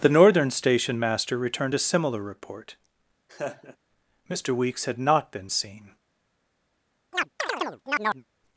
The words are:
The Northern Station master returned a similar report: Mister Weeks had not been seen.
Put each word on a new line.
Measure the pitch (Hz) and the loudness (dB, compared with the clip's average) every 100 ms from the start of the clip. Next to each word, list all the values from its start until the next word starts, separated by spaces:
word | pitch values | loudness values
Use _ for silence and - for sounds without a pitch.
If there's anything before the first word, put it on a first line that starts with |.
The | 147 | 6
Northern | 151 196 175 139 | 8 8 8 0
Station | - 131 120 - 117 | 0 2 2 0 -2
master | 117 110 - 123 | -2 -2 -4 -4
returned | 123 - 135 | -4 -4 -4
a | 139 | -2
similar | - 180 151 113 | 0 0 0 -4
report: | 101 98 - 101 - - _ _ _ _ _ - 143 - 143 - _ _ _ _ _ | -8 -14 -16 -16 -16 -20 _ _ _ _ _ -10 -10 -10 -20 -20 _ _ _ _ _
Mister | 175 - | -6 -2
Weeks | 123 127 - - | 0 0 -2 -6
had | 117 | -2
not | 135 156 - | 2 2 0
been | 104 95 | -14 -6
seen. | - 104 104 101 _ _ _ _ _ _ _ _ _ _ _ _ 370 - - - 339 294 131 - 202 214 139 117 _ _ | -6 -6 -14 -20 _ _ _ _ _ _ _ _ _ _ _ _ -6 -6 -8 -8 -4 -6 -8 -6 -2 -2 -4 -10 _ _